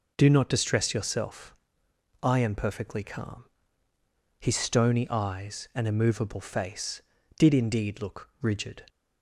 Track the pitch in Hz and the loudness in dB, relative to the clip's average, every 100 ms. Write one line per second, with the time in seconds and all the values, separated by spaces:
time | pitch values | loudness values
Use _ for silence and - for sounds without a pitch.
0 | _ - 143 143 123 123 - 117 - 110 | _ 6 8 8 4 -2 0 -2 0 -4
1 | - - 104 - - _ _ _ _ _ | -4 -4 -6 -10 -20 _ _ _ _ _
2 | _ _ 135 127 117 101 110 - 107 110 | _ _ 0 2 0 0 -4 -4 -8 -8
3 | 101 - - 120 - _ _ _ _ _ | -8 -12 -12 -16 -20 _ _ _ _ _
4 | _ _ _ _ 131 - - 123 120 120 | _ _ _ _ -2 -2 0 2 4 2
5 | 127 117 101 92 101 - - - 110 104 | 0 -2 -4 -6 -12 -14 -10 -4 -2 2
6 | 117 110 107 101 - - 92 101 - - | 2 0 -6 -6 -8 -6 -6 -8 -10 -12
7 | _ _ _ - 160 139 113 113 104 107 | _ _ _ 4 6 6 2 0 -2 -6
8 | 98 - - _ 113 104 - - - _ | -10 -12 -20 _ -2 -2 -6 -14 -20 _
9 | _ _ | _ _